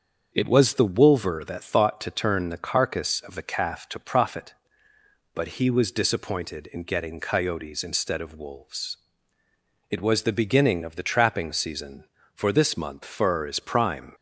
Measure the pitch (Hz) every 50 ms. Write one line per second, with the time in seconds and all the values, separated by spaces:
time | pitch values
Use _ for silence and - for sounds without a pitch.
0 | _ _ _ _ _ _ _ - - - 113 135 139 - - - 120 98 87 104
1 | 139 151 147 123 101 95 82 78 76 - 90 90 - - - 113 107 107 - -
2 | - 90 - - - 107 101 95 90 85 85 82 - - - 127 131 - - 90
3 | 76 - - - - - - - - - - - 95 85 78 - - _ - -
4 | _ - - 127 113 - - 82 - - _ _ _ _ _ _ _ _ _ _
5 | _ _ _ _ _ _ _ - 85 82 - - 127 127 120 123 117 104 - 110
6 | 95 - - 110 - - 104 90 85 - 87 78 76 - - 85 85 - 95 87
7 | 82 80 82 78 - - - 95 90 90 85 80 80 78 76 - - 85 73 -
8 | - - 85 80 82 78 78 78 76 71 69 67 - _ - - - - - _
9 | _ _ _ _ _ _ _ _ _ _ _ _ _ _ _ _ _ _ 104 90
10 | 92 110 110 107 - 117 101 113 113 95 127 135 143 127 95 85 82 82 - -
11 | - - - 120 117 113 - 101 82 78 76 - - 85 76 71 73 71 69 -
12 | - _ _ _ _ _ _ - - 101 101 143 151 - - 90 80 71 69 71
13 | - - - - 110 95 87 80 76 73 71 - _ - - 120 117 98 78 65
14 | 60 60 - _